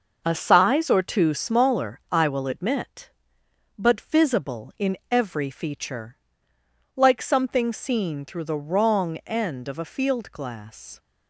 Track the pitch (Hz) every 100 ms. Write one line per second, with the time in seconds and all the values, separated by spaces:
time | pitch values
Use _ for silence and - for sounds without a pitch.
0 | _ _ 165 165 - 180 196 285 - 190
1 | 185 220 165 147 - 226 262 220 110 120
2 | _ 170 156 135 135 - 190 269 - -
3 | - _ _ _ _ _ _ - 220 233
4 | _ 311 302 214 143 120 127 _ 196 190
5 | _ 247 208 156 139 - 156 143 - 123
6 | 113 _ _ _ _ _ _ _ _ -
7 | 262 254 - 269 262 254 233 220 - 240
8 | 185 143 139 175 156 151 147 190 226 208
9 | 170 160 - 226 202 127 123 143 165 -
10 | 269 254 - - 131 113 107 - - -
11 | _ _